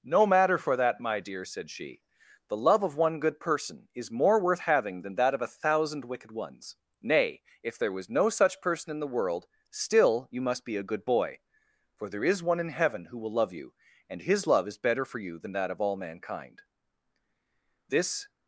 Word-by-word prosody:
"No 215 - +6
matter 185 -2 +6
for - - 0
that, 125 -1 +2
my 110 -3 -2
dear," 95 -1 -9
said - - -9
she; - - -12 0.5
"the - - -4
love 205 - +5
of 175 -7 -2
one 160 -1 +2
good 155 0 0
person - - -3
is 120 -2 -9
more 210 - +4
worth 180 -1 +2
having 120 - +1
than 100 - -9
that 130 +6 +3
of 130 - -3
a 120 - -7
thousand 155 -3 0
wicked 120 -3 -10
ones; 75 - -10 0.3
nay, - - +2 0.2
if - - -7
there - - -1
was 95 -1 -8
no - - +3
such 205 -4 +3
person 170 -2 -2
in 150 0 -6
the 150 -1 -5
world, - - -2 0.2
still 225 - +3
you 125 - -5
must 125 0 -2
be 115 - -5
a 100 -1 -5
good 110 - -5
boy; - - 0 0.6
for - - -8
there 105 - -7
is 195 -1 +3
one 170 0 +1
in 165 - -4
Heaven 90 - 0
who 120 - -12
will 110 -1 -7
love 115 -1 +1
you, - - -14 0.3
and - - -10
his 195 +3 +1
love - - +4
is 105 - -11
better 120 +5 +1
for 120 - -9
you 90 -5 -9
than 85 - -11
that 95 -1 -2
of 95 - -7
all 100 -1 0
mankind." 90 - -11 1.3
This 410 -1 0
125 Hz, 210 wpm, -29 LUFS, 105-170 Hz, 1.3 s, No